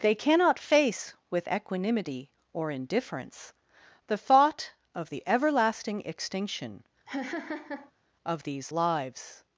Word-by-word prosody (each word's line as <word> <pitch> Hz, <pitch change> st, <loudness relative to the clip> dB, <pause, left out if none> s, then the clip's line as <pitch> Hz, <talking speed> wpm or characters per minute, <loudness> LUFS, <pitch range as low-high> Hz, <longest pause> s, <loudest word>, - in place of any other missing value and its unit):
They 215 Hz, 0 st, +5 dB
cannot 310 Hz, +6 st, +5 dB
face 280 Hz, -10 st, +3 dB, 0.2 s
with 175 Hz, -1 st, -2 dB
equanimity 185 Hz, -, -3 dB, 0.2 s
or 160 Hz, -2 st, -3 dB
indifference 170 Hz, -, -5 dB, 0.5 s
the 215 Hz, -, 0 dB
thought 270 Hz, +8 st, +5 dB, 0.2 s
of -, -, -8 dB
the -, -, -7 dB
everlasting 230 Hz, -6 st, +2 dB
extinction, 160 Hz, -, -6 dB, 1.4 s
of 165 Hz, -3 st, -4 dB
these 140 Hz, -1 st, -8 dB
lives. 160 Hz, -6 st, -2 dB
200 Hz, 100 wpm, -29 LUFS, 155-240 Hz, 1.4 s, They